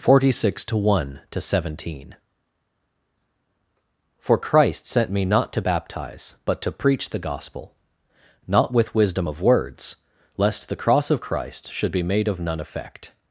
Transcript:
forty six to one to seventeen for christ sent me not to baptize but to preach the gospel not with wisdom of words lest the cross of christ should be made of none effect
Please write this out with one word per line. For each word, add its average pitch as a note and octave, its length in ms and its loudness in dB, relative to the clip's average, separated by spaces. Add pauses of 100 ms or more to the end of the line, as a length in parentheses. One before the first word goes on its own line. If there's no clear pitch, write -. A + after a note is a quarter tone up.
forty B2 340 4
six - 220 -2
to A2 120 -2
one F#2 420 0 (100)
to - 100 -6
seventeen D#2+ 760 -4 (2000)
for - 180 2
christ - 520 2
sent A#2 240 0
me G2 140 0
not G#2+ 280 2
to A2+ 80 -2
baptize - 880 -4
but F#2+ 160 -2
to F#2 100 -2
preach - 380 0
the G#2 100 -6
gospel - 540 -8 (760)
not A#2 240 2
with A#2+ 240 2
wisdom F#2+ 320 2
of D2+ 160 -6
words F2 540 0 (400)
lest F#2 320 0
the F#2+ 80 -4
cross C3+ 340 2
of C#3+ 100 2
christ - 540 -8
should - 180 -2
be F2+ 120 0
made G2+ 260 0
of F#2 100 -2
none E2 220 -4
effect - 520 -12 (180)